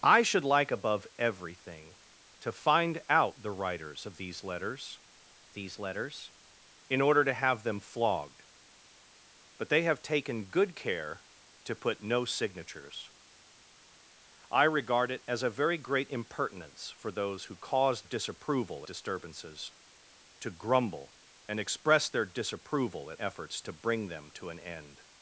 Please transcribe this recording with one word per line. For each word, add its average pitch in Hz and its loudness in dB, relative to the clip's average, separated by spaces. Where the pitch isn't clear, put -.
I 208 10
should 185 2
like 139 4
above 107 0
everything 87 -4
to 120 -4
find 160 2
out 135 4
the 107 -4
writers 90 -4
of 95 -12
these 90 -8
letters 95 -6
these 98 -10
letters, 104 -6
in 131 4
order 147 8
to 135 2
have 120 2
them 104 0
flogged; 95 0
but - -4
they 160 4
have 165 2
taken 127 -2
good 175 0
care 80 -4
to 92 -4
put - -4
no 117 0
signatures. 90 -6
I 135 6
regard 123 2
it 127 -6
as 123 -2
a 123 2
very 147 0
great 139 -2
impertinence 113 -6
for 110 -6
those 98 -4
who 87 -12
caused 131 0
disapproval 107 -4
disturbances 85 -10
to 120 -6
grumble 95 0
and 107 -4
express 151 2
their 117 2
disapproval 92 -4
at - -12
efforts 95 -6
to - -10
bring 110 0
them 76 -10
to 92 -10
an 85 -10
end." 80 -12